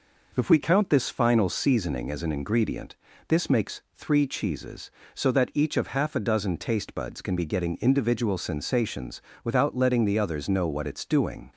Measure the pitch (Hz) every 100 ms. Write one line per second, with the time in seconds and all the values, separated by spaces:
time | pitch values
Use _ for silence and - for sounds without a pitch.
0 | _ _ _ - 117 160 - 190 202 139
1 | - - 120 120 117 - 143 120 85 64
2 | 62 73 80 73 69 117 107 58 55 -
3 | _ - _ 170 - 196 202 - _ _
4 | - 147 139 - 101 69 57 52 - _
5 | - - 135 123 131 147 147 135 110 135
6 | 147 127 107 110 95 82 - 113 - -
7 | 62 - - 87 80 95 85 82 120 135
8 | 110 120 113 92 - 76 - 123 110 -
9 | 62 - - - 120 123 143 127 127 123
10 | 104 104 101 76 71 98 87 73 73 -
11 | - 147 90 52 65